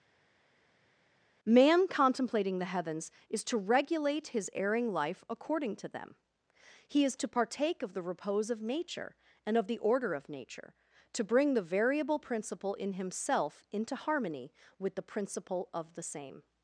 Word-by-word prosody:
Man 290 Hz, -, +9 dB
contemplating 245 Hz, -, +3 dB
the 180 Hz, -, -2 dB
heavens 165 Hz, -3 st, -4 dB, 0.2 s
is 220 Hz, -2 st, -2 dB
to 240 Hz, -, +1 dB
regulate 285 Hz, -, +2 dB
his 225 Hz, -7 st, -3 dB
erring 220 Hz, +4 st, +1 dB
life 165 Hz, +2 st, -2 dB
according 265 Hz, 0 st, -3 dB
to -, -, -10 dB
them. -, -, -12 dB, 0.7 s
He 290 Hz, 0 st, +4 dB
is 270 Hz, -3 st, +1 dB
to -, -, -2 dB
partake 280 Hz, +7 st, 0 dB
of 230 Hz, -7 st, -6 dB
the 190 Hz, -, -4 dB
repose 200 Hz, +5 st, -2 dB
of 220 Hz, -2 st, -5 dB
nature 320 Hz, +10 st, -5 dB, 0.3 s
and 215 Hz, +2 st, +2 dB
of 230 Hz, -, +2 dB
the 235 Hz, -2 st, -4 dB
order 240 Hz, +3 st, +2 dB
of 140 Hz, 0 st, -7 dB
nature, 135 Hz, -6 st, -13 dB, 0.4 s
to 235 Hz, -, 0 dB
bring 265 Hz, +6 st, +4 dB
the 230 Hz, -, +3 dB
variable 260 Hz, -, +2 dB
principle 210 Hz, -4 st, -4 dB
in 200 Hz, -, -4 dB
himself 190 Hz, -, -2 dB
into 220 Hz, +6 st, -3 dB
harmony 175 Hz, -, -3 dB, 0.3 s
with 195 Hz, -1 st, -4 dB
the 190 Hz, -, -6 dB
principle 190 Hz, -2 st, -5 dB
of 165 Hz, 0 st, -7 dB
the 170 Hz, -, -10 dB
same. 150 Hz, -5 st, -9 dB
220 Hz, 155 wpm, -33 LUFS, 185-265 Hz, 0.7 s, Man